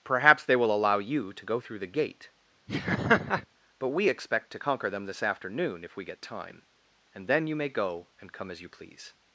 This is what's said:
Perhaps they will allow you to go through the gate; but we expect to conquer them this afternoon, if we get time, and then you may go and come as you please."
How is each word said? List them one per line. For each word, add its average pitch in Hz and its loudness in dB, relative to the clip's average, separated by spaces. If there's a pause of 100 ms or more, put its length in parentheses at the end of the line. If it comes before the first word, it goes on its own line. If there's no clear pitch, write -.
Perhaps 139 6
they 131 8
will 117 4
allow 104 4
you 101 -4
to 98 -16
go 110 -2
through 113 -10
the 95 -6
gate; 120 -4 (1500)
but 131 -2
we 175 2
expect - -2
to 104 -12
conquer 117 -2
them 101 -6
this 98 -6
afternoon, 104 -4
if - -14
we 95 -10
get 82 -12
time, 90 -12 (480)
and 98 -10
then 156 4
you 156 -2
may 147 -2
go 92 -4 (120)
and 92 -18
come 95 -10
as 85 -12
you 87 -16
please." - -20 (200)